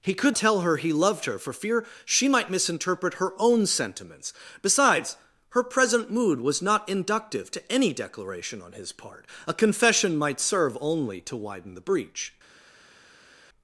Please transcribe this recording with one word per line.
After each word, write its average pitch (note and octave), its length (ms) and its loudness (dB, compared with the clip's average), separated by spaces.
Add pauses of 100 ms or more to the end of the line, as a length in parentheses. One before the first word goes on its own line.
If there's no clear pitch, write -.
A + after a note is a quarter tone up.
He F#3+ 140 -2
could B3 200 2
tell G#3+ 260 2
her E3 160 2
he D#3+ 160 0
loved F3+ 320 2
her G#2+ 120 -4
for C3 140 -10
fear A3+ 340 -2 (200)
she - 220 2
might B3+ 220 2
misinterpret F3 640 -2
her F#3 220 -2
own A3+ 280 4
sentiments. F#2+ 680 -6 (300)
Besides, G#3+ 560 4 (320)
her B3 140 2
present A#3+ 460 2
mood G3 300 2
was C#3+ 220 0
not G3+ 260 0
inductive G3 640 -4
to - 200 -10
any A3 220 2
declaration F#2+ 680 -10
on F2+ 100 -20
his G2 220 -14
part; - 320 -20 (200)
a E3 60 -2
confession G#3 640 4
might D3 240 0
serve D3 400 0
only C#3 400 -4
to - 160 -10
widen G2+ 380 -10
the F#2 80 -16
breach. - 520 -4 (1300)